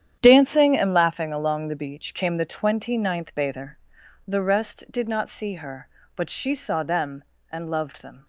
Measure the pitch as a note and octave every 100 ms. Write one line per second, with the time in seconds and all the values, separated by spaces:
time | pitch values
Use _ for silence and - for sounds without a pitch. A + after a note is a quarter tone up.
0 | _ _ B3 C4 C4+ D4+ C#4+ C#4 G3 F3+
1 | E3+ - D#3 D3+ D3+ D3+ D#3 D3 C#3+ C#3+
2 | - - F3 E3+ E3 - G#3 A3 A3+ A#3
3 | G3+ F3 E3 - C#3 C3 C#3 - - -
4 | - - - G3 F#3+ G3+ A3 - - B3
5 | A3+ A3 - - G#3 F3 D3 C3 - _
6 | _ - E3+ - C4 C#4+ - E3 D3+ F3
7 | C#3+ C#3 _ _ _ E3 E3 D#3 D3 -
8 | B2+ B2